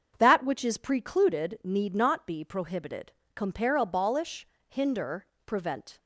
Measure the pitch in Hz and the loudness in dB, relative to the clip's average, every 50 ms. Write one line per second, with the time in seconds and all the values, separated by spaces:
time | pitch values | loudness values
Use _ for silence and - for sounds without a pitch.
0 | _ _ _ _ 220 247 302 311 262 262 277 - - 240 214 - - - 269 254 | _ _ _ _ 8 8 8 6 4 -2 -2 0 0 -2 -2 -2 -2 -2 -2 -2
1 | - - - 370 403 370 170 147 156 170 220 - - 180 190 202 208 202 180 202 | -2 -2 2 2 4 4 2 0 -4 -6 -6 -8 -6 -2 0 0 0 0 0 2
2 | 233 269 262 185 _ - 165 156 156 _ - 196 175 156 185 180 - - - 95 | 2 2 2 0 _ -8 -8 -8 -8 _ -6 -6 -6 -4 -6 -8 -6 -8 -10 -10
3 | - - _ _ _ _ _ - 208 196 175 - 226 247 285 294 240 180 175 185 | -12 -14 _ _ _ _ _ -6 -6 -6 -2 -2 0 0 2 2 0 0 0 0
4 | 190 208 254 302 339 - - - - _ _ _ _ _ - 254 277 285 262 202 | 0 0 0 -2 -4 -4 -10 -16 -16 _ _ _ _ _ -4 -2 0 0 0 -2
5 | 147 123 151 196 - _ _ _ _ - 220 196 165 170 139 113 - - - _ | -4 -4 -6 -8 -10 _ _ _ _ -6 -6 -4 -2 -4 -6 -6 -8 -18 -20 _
6 | _ | _